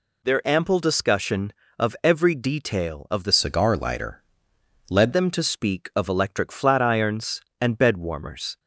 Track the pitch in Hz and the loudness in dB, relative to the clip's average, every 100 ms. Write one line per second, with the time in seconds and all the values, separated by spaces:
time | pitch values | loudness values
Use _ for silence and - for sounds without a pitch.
0 | _ _ 127 135 135 151 165 185 160 - | _ _ 0 0 2 0 2 0 0 0
1 | - 101 - 98 101 - _ - 113 - | 2 0 0 -4 -4 -10 _ -2 -2 2
2 | 160 160 175 147 127 151 - 98 85 76 | 2 4 2 2 -4 -4 -4 -4 -4 -6
3 | - 98 95 - 87 - 110 101 60 60 | -6 -4 2 0 2 0 2 0 -2 -6
4 | 110 - _ _ _ _ _ _ _ 92 | -8 -12 _ _ _ _ _ _ _ 2
5 | 117 180 185 170 160 - 107 92 - - | 4 2 0 -2 -4 -2 -2 -2 -4 -4
6 | 95 92 98 - 90 - 135 135 120 113 | 0 0 0 -2 -6 0 2 2 2 2
7 | 107 107 - - _ _ 123 113 123 92 | 0 -2 -8 -10 _ _ -2 4 2 2
8 | 85 76 71 - - - | -6 -6 -8 -10 -12 -12